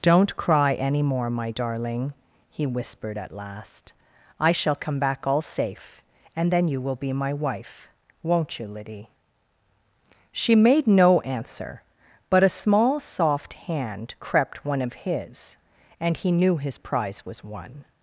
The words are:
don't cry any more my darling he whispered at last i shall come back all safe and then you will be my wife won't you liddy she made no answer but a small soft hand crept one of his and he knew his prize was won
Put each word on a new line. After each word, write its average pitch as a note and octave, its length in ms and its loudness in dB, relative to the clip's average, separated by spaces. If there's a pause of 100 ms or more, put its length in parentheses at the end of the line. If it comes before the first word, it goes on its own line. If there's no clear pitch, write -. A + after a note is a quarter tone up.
don't F3+ 340 4
cry D3 380 2
any C#3 300 0
more C3 260 0
my A#2 220 -2
darling A#2 600 -4 (360)
he - 160 -4
whispered A#2+ 520 -6
at G2 140 -8
last G2+ 640 -12 (460)
i D#3+ 120 4
shall D#3 240 0
come C#3+ 220 -6
back C3+ 300 -2
all C#3+ 160 2
safe - 580 -6 (340)
and E3+ 160 0
then F3 160 2
you C#3 140 -2
will C3+ 140 -2
be C3 180 -4
my C#3 200 -2
wife C#3+ 560 -6 (340)
won't E3 340 0
you A2 80 -6
liddy G#2+ 440 -12 (1200)
she - 240 2
made A#3+ 320 6
no F#3 340 6
answer - 600 -8 (460)
but F#3 140 6
a F#3+ 60 6
small A3+ 500 2
soft D#3 540 -2
hand A#2+ 680 -6
crept - 440 0
one C#3+ 180 -2
of B2 120 -4
his A#2+ 640 -8 (420)
and E3+ 160 0
he - 160 0
knew F3 260 4
his C#3 200 -4
prize G#2+ 480 -4
was - 180 -8
won G#2+ 400 -12 (200)